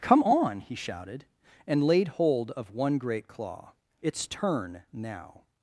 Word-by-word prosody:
Come 260 +5 +8
on!" 325 +3 +4
he - - -11
shouted, - - -9 0.4
and 145 -1 +3
laid 170 +5 +5
hold 135 -6 +1
of 120 -7 -10
one 140 +5 0
great 115 -4 -4
claw. - - -11 0.3
"It's 155 -1 -2
turn 100 - -3
now." 110 -2 -11
140 Hz, 150 wpm, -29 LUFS, 115-165 Hz, 0.4 s, Come